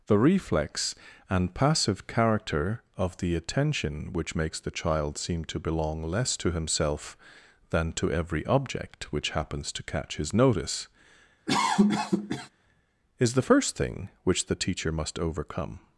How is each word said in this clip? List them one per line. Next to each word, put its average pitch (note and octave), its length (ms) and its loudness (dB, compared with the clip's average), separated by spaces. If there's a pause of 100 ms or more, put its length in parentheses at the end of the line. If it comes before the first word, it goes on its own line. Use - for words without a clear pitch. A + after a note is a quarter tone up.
The G#2+ 100 4
reflex A#2 760 2 (340)
and F2+ 240 2
passive C3+ 540 2
character A2 760 0 (140)
of F#2 200 -2
the F2 180 0
attention... E2 760 -2
which - 240 -4
makes D#2+ 260 -2
the D#2+ 100 -6
child D#2 460 -2
seem E2 300 -4
to - 120 -6
belong D#2+ 440 -2
less F#2 340 -2
to F2+ 160 0
himself D#2 640 -2 (540)
than E2 220 0
to - 180 0
every E2 360 -2
object - 680 -2
which D2 180 -2
happens D2 420 -4
to - 100 -10
catch - 340 -6
his D2+ 160 -4
notice, A2+ 540 2 (2250)
is A#2+ 160 2
the C3 80 4
first C4 360 4
thing - 340 -4 (140)
which - 220 2
the F#2 100 0
teacher - 360 -2
must D#2 260 -4
overcome... D2+ 640 -4 (180)